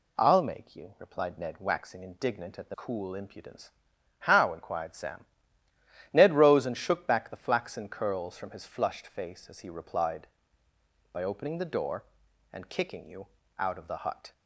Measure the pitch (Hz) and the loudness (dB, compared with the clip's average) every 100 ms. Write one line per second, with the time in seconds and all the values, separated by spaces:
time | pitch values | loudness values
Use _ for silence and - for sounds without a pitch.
0 | _ - 113 185 135 - - - 87 - | _ 2 6 6 4 -8 -14 -18 -18 -18
1 | - - 90 85 82 76 98 92 - 92 | -14 -6 -6 -4 -8 -6 -2 -2 -4 -14
2 | 95 90 127 101 90 - 98 98 - 113 | -14 -4 -4 -4 -12 -12 -12 -10 -6 -4
3 | 95 95 101 - - - - _ _ _ | -4 -8 -10 -16 -18 -20 -20 _ _ _
4 | _ _ - 196 110 82 - 85 82 - | _ _ 4 6 6 -2 -6 -6 -6 -8
5 | 78 85 - _ _ _ _ _ _ - | -8 -10 -20 _ _ _ _ _ _ -20
6 | - 147 190 147 147 143 127 120 - 170 | 0 8 8 10 8 8 4 -6 -2 -2
7 | - 113 - - - 120 - - 101 - | 2 0 0 -12 0 0 0 -10 -10 -4
8 | 107 95 90 - 98 98 - - 104 - | -2 -2 -6 -10 -14 -14 -14 -2 -2 -2
9 | - - 87 90 - 82 95 82 - 90 | -14 -10 -10 -12 -20 -16 -12 -12 -6 -2
10 | 82 80 - _ _ _ _ _ _ _ | -2 -4 -14 _ _ _ _ _ _ _
11 | _ 87 92 101 143 165 175 117 71 90 | _ -6 -6 -6 -8 -6 -4 -4 -4 -6
12 | - _ _ _ _ - 90 - 180 90 | -10 _ _ _ _ -16 -8 -6 -6 -8
13 | 80 92 - _ _ - 95 90 82 80 | -14 -16 -16 _ _ -4 -4 -4 -10 -6
14 | 82 - - _ | -6 -8 -18 _